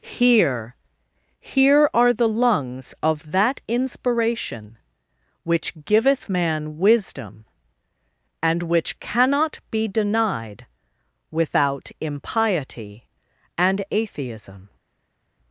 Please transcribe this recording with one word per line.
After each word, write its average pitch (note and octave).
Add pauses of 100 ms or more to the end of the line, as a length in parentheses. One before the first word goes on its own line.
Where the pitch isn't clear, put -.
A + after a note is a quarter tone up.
Here D3+ (680)
here C#4+
are A#3+
the A3+
lungs E3
of D#3
that G#3
inspiration A#3 (680)
which E3 (120)
giveth A3+
man D#3
wisdom D#3+ (960)
and E3
which E3
cannot C#4 (100)
be A3
denied G3+ (680)
without D3+
impiety D3 (520)
and F#3+
atheism. A2+ (800)